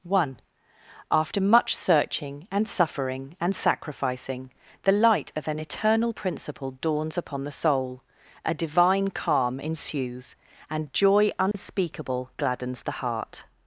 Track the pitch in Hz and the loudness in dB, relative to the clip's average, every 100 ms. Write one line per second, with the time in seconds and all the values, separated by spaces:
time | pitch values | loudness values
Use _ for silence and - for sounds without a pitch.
0 | 170 190 139 135 _ _ _ _ - - | 2 2 2 -4 _ _ _ _ -20 -20
1 | - 156 160 202 190 226 - - - 156 | 0 0 2 0 4 4 4 -2 4 4
2 | - - 143 143 160 196 214 - 170 - | 4 -4 -6 -10 -4 -2 0 2 2 2
3 | 131 131 135 - 175 196 175 - - 139 | -2 -4 -8 -4 -2 2 0 0 -4 -4
4 | 131 127 - 127 131 _ - - - 202 | -4 -2 -6 -6 -8 _ -20 -2 0 4
5 | 226 185 - - 156 151 156 - 214 226 | 4 2 -2 -6 -4 -4 -4 0 2 2
6 | 233 - - 156 - - 135 131 160 151 | 0 -2 -4 -4 -6 -6 -8 -4 -2 0
7 | 156 175 - 143 143 - 160 139 131 127 | 0 -4 -4 -6 -4 0 2 2 -2 -8
8 | _ _ - - - 131 160 165 180 196 | _ _ -20 -8 -6 -4 0 4 4 4
9 | 196 - - 143 123 131 156 160 - 143 | 0 -2 0 2 2 -2 -4 -4 -4 -4
10 | 127 123 - - _ - - 156 147 - | -4 -6 -12 -18 _ -20 -6 -6 -2 2
11 | 196 202 208 - 190 - - - 175 - | 4 4 2 2 -2 -2 -4 -2 -2 -4
12 | 135 127 127 - 139 127 127 127 - - | -4 -4 -4 -2 -2 0 -4 -4 -6 -4
13 | 127 113 - - - _ | -4 -4 -6 -12 -18 _